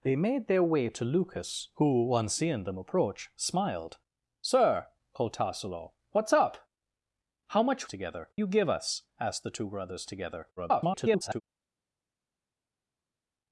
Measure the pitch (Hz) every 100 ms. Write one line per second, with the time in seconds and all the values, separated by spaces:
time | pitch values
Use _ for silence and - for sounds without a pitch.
0 | 135 135 202 269 214 190 170 156 117 -
1 | 120 165 180 - - - - - 151 123
2 | 120 120 107 - 165 127 95 92 92 185
3 | 120 - - - - 180 196 90 82 -
4 | _ _ _ _ - 254 196 95 - _
5 | _ - 113 - 104 - 101 87 82 _
6 | _ - - 302 180 - _ _ _ _
7 | _ _ _ _ _ 208 247 262 - 95
8 | 92 82 80 - 208 214 170 85 - -
9 | _ _ 110 - 113 - 104 101 92 90
10 | - 98 87 85 80 - 87 143 165 190
11 | 117 110 - - _ _ _ _ _ _
12 | _ _ _ _ _ _ _ _ _ _
13 | _ _ _ _ _